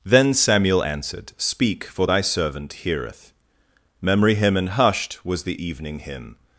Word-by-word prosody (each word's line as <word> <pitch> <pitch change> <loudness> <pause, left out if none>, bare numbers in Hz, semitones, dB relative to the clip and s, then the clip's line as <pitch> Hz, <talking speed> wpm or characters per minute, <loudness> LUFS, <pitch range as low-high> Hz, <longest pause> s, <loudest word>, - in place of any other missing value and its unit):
Then 135 +2 +5
Samuel 100 -8 +4
answered, 75 -2 -7
Speak, - - -1
for 95 -1 -3
thy 95 +2 +2
servant 75 -6 -2
heareth." - - -7 0.7
MEMORY 105 +4 +3
HYMN 100 -2 +2
and 90 -1 -1
"Hushed - - 0
was 90 -1 -4
the 90 -1 -6
evening 75 -3 -9
hymn." 70 -4 -13
95 Hz, 145 wpm, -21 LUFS, 75-100 Hz, 0.7 s, Then